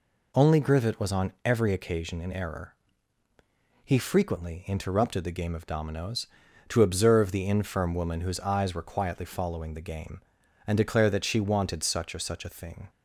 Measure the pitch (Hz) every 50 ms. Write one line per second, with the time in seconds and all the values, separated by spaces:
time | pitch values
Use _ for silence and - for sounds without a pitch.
0 | _ _ _ _ _ _ _ 131 139 156 160 156 131 - 139 139 117 113 104 -
1 | 107 92 98 95 92 98 - _ _ 120 123 113 117 107 95 90 - - 87 82
2 | 82 - 90 82 82 92 87 92 92 82 76 - 87 - _ _ _ _ _ _
3 | _ _ _ _ _ _ _ _ _ _ _ _ _ _ _ _ _ - 139 123
4 | - - - 190 196 - 98 82 85 85 82 87 - - 98 95 - 95 92 101
5 | 117 - - 98 80 87 85 90 85 85 85 82 85 - 82 78 78 78 78 78
6 | 85 98 120 - - _ _ _ _ _ _ - _ - - 120 107 95 92 92
7 | 107 117 113 110 107 95 98 98 92 98 101 104 101 - - 95 92 85 85 87
8 | 85 85 85 85 85 92 87 - - 98 98 98 98 92 87 87 - - - 104
9 | 98 90 85 - 90 - - - 90 87 82 82 80 80 78 80 82 - 80 80
10 | - 80 - 90 _ _ _ _ _ _ _ _ _ - 104 104 107 - - 117
11 | 110 107 95 98 - - - 113 101 98 107 101 98 90 95 80 - - - 85
12 | 82 - - 85 - - 85 - - 87 - - - 85 85 - 98 - _ _